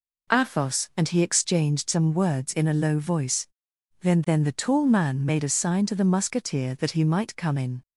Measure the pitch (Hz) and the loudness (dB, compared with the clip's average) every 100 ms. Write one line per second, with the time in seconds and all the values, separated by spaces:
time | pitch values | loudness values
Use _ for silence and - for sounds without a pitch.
0 | _ _ _ 240 254 160 135 - - - | _ _ _ 0 2 -2 -2 -4 -6 -2
1 | 160 175 170 - - 175 151 147 - 175 | 0 2 2 0 0 0 2 0 -2 0
2 | 160 156 190 135 135 - 156 151 156 151 | 2 2 0 -2 -4 -2 0 0 0 -2
3 | 151 170 127 - - _ _ _ _ _ | -2 -2 -2 -4 -8 _ _ _ _ _
4 | 180 175 156 156 147 - - 285 285 220 | 2 2 2 2 0 -2 0 2 4 2
5 | 151 135 139 156 143 - 175 185 202 196 | 2 -2 0 0 -2 -2 0 0 0 2
6 | 190 185 - 254 - 143 127 131 156 160 | 2 2 0 -4 -4 -4 -4 -4 -2 2
7 | 156 170 226 - 170 139 127 127 _ | 2 2 -2 -6 -4 -2 -4 -6 _